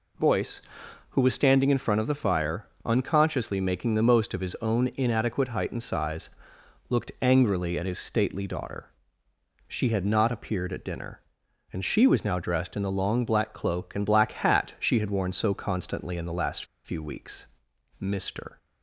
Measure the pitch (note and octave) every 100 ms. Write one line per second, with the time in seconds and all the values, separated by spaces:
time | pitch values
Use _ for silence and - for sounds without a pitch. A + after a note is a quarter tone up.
0 | _ _ D3+ G2+ - - - - - -
1 | - - B2+ - C#3 C3+ C#3 C3+ - G#2+
2 | A2 - G#2 E2+ D#2 F2 - _ - A#2+
3 | - D3+ D#3 C3+ - F#2+ F#2+ F#2 A#2+ G#2+
4 | A#2 A#2+ G#2+ F#2 F#2 - A2 A#2 B2+ -
5 | B2+ A2+ A#2 B2+ B2+ A2+ F#2 A#2 - E2+
6 | D#2 D#2+ - - - - - _ _ B2
7 | - - B2+ C3 A#2 F#2 F2 E2+ F2+ F2+
8 | - - G#2 F#2+ G2 F2+ - G1+ - _
9 | _ _ _ _ _ _ _ - B2 A2
10 | F#2+ G#2+ A2+ A#2+ - G2 F2+ - - D#2
11 | G1+ - _ _ _ _ _ F#2 - -
12 | B3+ B2+ G#2 F#2 F2 E2 F2+ - G2 F#2+
13 | G2 A#2+ A2+ A2 G#2+ - G2+ F2 - G#2
14 | G#2 G#2+ G#2+ - F3+ G2+ - - - A#2
15 | G#2 G2 F#2 - G#2 G2 - F#2 - F#2
16 | E2 F2 E2 F2 D2+ - - _ - D#2+
17 | D2+ A#1+ - - - _ _ _ _ _
18 | G2 G2+ - - - - _ _